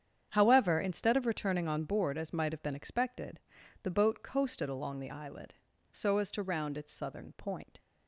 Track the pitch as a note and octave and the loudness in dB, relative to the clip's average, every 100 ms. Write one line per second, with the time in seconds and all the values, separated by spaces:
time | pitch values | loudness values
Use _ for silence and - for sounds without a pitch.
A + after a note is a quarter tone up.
0 | _ _ _ G#3 G#3+ C4 G3 D#3+ F#3 - | _ _ _ 4 8 8 6 2 0 0
1 | A3+ B3+ B3 G#3+ G3+ F3+ E3+ D3+ D3+ G#3 | 2 2 2 0 0 0 0 0 0 0
2 | D#3+ C#3+ D#3+ E3 D#3 D3 D3 C#3 - - | 0 -2 -4 -2 -2 -2 -4 -6 -4 -2
3 | B3 - C#3+ - _ - - - F#3+ F3+ | -2 -4 -10 -10 _ -20 -20 -8 -2 4
4 | G#3+ A3 - C4+ C#4 - C#3 C3 C#3 C#3 | 2 2 -4 -2 0 -2 -4 -2 -4 -6
5 | C3+ C#3+ D3 C#3+ - - _ _ _ - | -6 -8 -10 -12 -16 -20 _ _ _ -2
6 | G#3 G3+ G3+ - F#3+ E3 D3+ C#3+ - - | 0 2 0 -4 -2 -2 -2 -4 -6 -6
7 | C#3 - - - G3+ E3+ - - _ _ | -6 -6 -14 -8 -6 -6 -8 -20 _ _